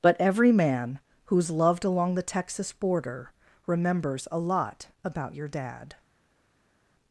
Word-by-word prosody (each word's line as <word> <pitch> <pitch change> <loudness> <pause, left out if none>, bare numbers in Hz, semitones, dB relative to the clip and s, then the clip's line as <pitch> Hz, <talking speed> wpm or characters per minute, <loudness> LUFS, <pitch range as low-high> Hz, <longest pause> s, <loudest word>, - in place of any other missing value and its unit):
But 175 0 +6
every 225 +6 +6
man 135 - +2 0.3
who's 180 -3 +2
loved 170 +3 +3
along 180 -1 +1
the 185 - -1
Texas 185 +2 -5
border 160 -11 -3 0.4
remembers 170 -6 -1
a 165 - -2
lot 180 +2 -2 0.2
about - - -6
your 150 +1 -9
Dad. 135 -5 -9
175 Hz, 125 wpm, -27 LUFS, 150-185 Hz, 0.4 s, But